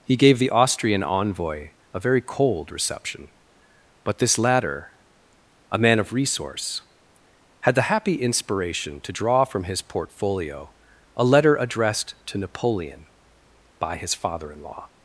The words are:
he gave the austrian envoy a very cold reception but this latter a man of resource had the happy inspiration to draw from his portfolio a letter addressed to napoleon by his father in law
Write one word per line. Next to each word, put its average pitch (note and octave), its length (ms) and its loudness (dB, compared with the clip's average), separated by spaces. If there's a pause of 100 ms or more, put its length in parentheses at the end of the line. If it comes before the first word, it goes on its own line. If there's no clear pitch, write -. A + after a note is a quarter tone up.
he C3 140 2
gave C#3 220 8
the B2+ 100 2
austrian A2 540 2
envoy E2+ 640 -4 (240)
a G#2+ 60 -6
very B2 220 2
cold G2+ 520 -2
reception - 560 -8 (760)
but G#2 140 -2
this A#2+ 200 2
latter A2 520 0 (840)
a G2 60 -2
man A2+ 220 6
of G#2 140 -4
resource - 680 -6 (800)
had B2 140 4
the B2+ 140 2
happy G3+ 260 0
inspiration F#2 880 -4
to - 100 -10
draw A#2 340 2
from G2+ 200 -2
his F2+ 180 -4
portfolio E2+ 920 -6 (420)
a A#2 100 2
letter D3 300 6
addressed A2+ 580 -2 (140)
to - 100 -8
napoleon F2+ 680 -4 (720)
by E2 160 -4
his F2 180 -8
father D#2+ 380 -6
in D2 100 -18
law - 280 -16 (140)